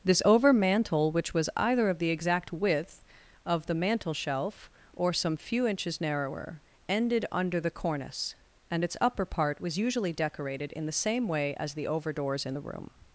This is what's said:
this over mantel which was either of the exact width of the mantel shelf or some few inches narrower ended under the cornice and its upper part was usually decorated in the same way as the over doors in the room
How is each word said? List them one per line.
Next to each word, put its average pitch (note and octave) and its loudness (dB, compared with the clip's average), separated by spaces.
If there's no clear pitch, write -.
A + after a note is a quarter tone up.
this F#3 2
over A#3 8
mantel F#3+ 4
which E3+ -2
was D#3+ 2
either A#3 2
of E3+ -2
the E3 0
exact E3+ -2
width E3+ -2
of E3+ 0
the E3+ 0
mantel F3+ 0
shelf D3 -4
or F3+ 0
some D#3+ 0
few A#3+ -2
inches F#3 -4
narrower D3 -4
ended A3+ 2
under F3+ 0
the E3 0
cornice - -6
and E3+ 0
its F3 -4
upper A3+ 2
part D3 -2
was E3 -4
usually G#3+ 0
decorated C#3+ -4
in D#3 -4
the D#3 -2
same A3+ 0
way D3 0
as D3+ -6
the D3+ -4
over D#3 -2
doors C#3 -2
in C3+ -4
the C#3+ -4
room - -10